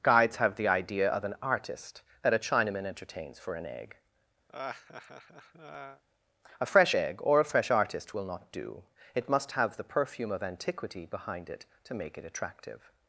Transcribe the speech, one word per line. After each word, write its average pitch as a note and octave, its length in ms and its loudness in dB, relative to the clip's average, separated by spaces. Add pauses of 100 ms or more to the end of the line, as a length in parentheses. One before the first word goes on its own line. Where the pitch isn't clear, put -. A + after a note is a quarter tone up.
Guides A#2 340 6
have G#2+ 180 2
the G#2+ 120 -2
idea F#2+ 440 2
of G2+ 120 -2
an G2+ 200 -6
artist - 580 -6 (220)
that A#2+ 100 4
a A2+ 60 2
Chinaman G#2 480 0
entertains E2 500 -12
for - 160 -8
an E2 140 -6
egg. A#1 300 -12 (2500)
A B2+ 60 2
fresh F3 320 6
egg F2 240 0
or D3 200 6
a D3+ 60 4
fresh B2+ 240 2
artist G#2 480 2
will G2+ 100 -4
not F2+ 280 -10
do. A1 320 -10 (320)
It B2 120 -2
must C#3 240 0
have A#2+ 280 0
the - 120 -12
perfume C3 400 -2
of G2 120 -2
antiquity F#2 640 -6
behind F2+ 420 -8
it - 160 -12 (200)
to - 100 -10
make F2 240 -8
it - 60 -14
attractive. - 680 -12 (180)